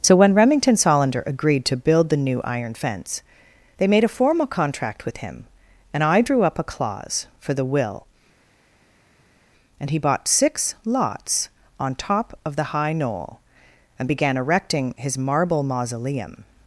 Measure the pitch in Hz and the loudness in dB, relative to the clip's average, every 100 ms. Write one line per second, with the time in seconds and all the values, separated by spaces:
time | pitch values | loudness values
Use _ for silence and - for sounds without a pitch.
0 | - 185 202 196 233 294 262 214 175 147 | 6 8 8 6 6 4 4 4 4 4
1 | 135 127 - 135 156 139 - 127 156 160 | 2 -2 -6 -2 2 2 0 0 2 4
2 | 160 151 135 123 - 120 117 113 135 98 | 4 2 0 -2 -4 -6 -8 -6 -6 -6
3 | - - _ _ _ _ _ - 196 208 | -8 -12 _ _ _ _ _ -2 2 4
4 | 220 - 254 330 285 - 143 - 113 - | 2 2 0 2 -2 -2 -4 -2 -8 -6
5 | - - 95 62 - _ _ _ _ 147 | -10 -8 -12 -12 -18 _ _ _ _ -2
6 | 156 185 240 262 170 - 160 - 120 98 | 2 2 4 2 2 0 -8 -6 -6 -6
7 | - - - _ - 135 131 143 113 95 | -8 -10 -10 _ -6 -4 0 0 -2 -6
8 | - _ _ _ _ _ _ _ _ _ | -16 _ _ _ _ _ _ _ _ _
9 | _ _ _ _ _ _ _ _ 139 151 | _ _ _ _ _ _ _ _ -4 -2
10 | 143 131 - - 294 - - - 226 254 | 0 0 0 2 2 0 -8 -6 -4 -2
11 | 143 - - - - _ _ _ 135 127 | -2 -4 -6 -6 -6 _ _ _ -6 -6
12 | - 202 233 - 156 147 147 151 151 160 | -2 -2 -2 -10 -8 -6 -4 -2 -2 0
13 | 131 95 69 - _ _ _ _ _ - | -2 -4 -10 -16 _ _ _ _ _ -8
14 | 131 147 143 131 127 180 - 156 127 - | -4 0 0 0 0 0 0 -4 -2 -4
15 | 139 135 131 147 175 160 139 127 120 117 | -6 -4 0 0 2 0 0 -2 -4 -6
16 | 127 139 87 - 104 _ | -4 -6 -8 -14 -20 _